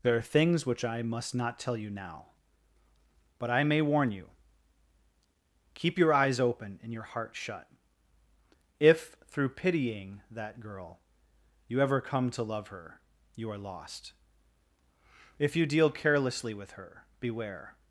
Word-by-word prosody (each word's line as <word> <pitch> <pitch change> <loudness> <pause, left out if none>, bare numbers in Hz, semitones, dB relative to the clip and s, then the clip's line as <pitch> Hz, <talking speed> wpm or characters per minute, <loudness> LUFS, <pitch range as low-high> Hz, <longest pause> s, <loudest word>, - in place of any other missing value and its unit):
There 120 -1 +4
are 115 - +1
things 155 +5 +3
which 125 -1 -2
I 115 -1 -2
must 115 +1 -5
not 120 -1 -3
tell 125 -2 -3
you 105 -1 -9
now; 95 -6 -12 1.1
but 120 0 -4
I 125 +4 +5
may 150 +1 +4
warn 145 -4 +3
you. 95 -3 -12 1.5
Keep 170 +1 -1
your 165 -3 +6
eyes 135 -2 +4
open 115 -6 -1
and 115 0 -12
your 110 -1 -9
heart - - -7
shut. - - -9 1.1
If, 160 +2 +7
through 140 -2 -1
pitying 120 - -2
that 110 +1 -10
girl, 95 -6 -14 0.7
you 125 +4 0
ever 135 -1 +3
come 130 -2 -1
to 120 - -4
love 110 -2 -7
her, - - -16 0.4
you 115 -1 -8
are 105 - -9
lost. 100 -2 -12 1.2
If 145 +1 0
you 165 0 +4
deal 155 +1 +5
carelessly 130 -7 +1
with 100 -2 -14
her, - - -18 0.2
beware! 115 -6 -7
120 Hz, 145 wpm, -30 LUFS, 110-145 Hz, 1.5 s, If